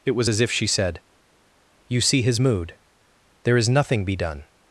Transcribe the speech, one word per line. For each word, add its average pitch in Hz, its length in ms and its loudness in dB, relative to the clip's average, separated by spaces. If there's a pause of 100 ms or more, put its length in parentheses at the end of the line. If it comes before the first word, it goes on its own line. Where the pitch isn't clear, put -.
It 139 60 0
was 117 180 0
as 110 140 0
if 120 100 2
she - 160 -2
said: 90 340 -2 (840)
"You 120 140 -2
see 135 200 2
his 117 180 0
mood. 107 380 0 (680)
There 120 140 2
is 113 120 2
nothing 127 360 0
be 98 100 -2
done." 80 300 -6 (260)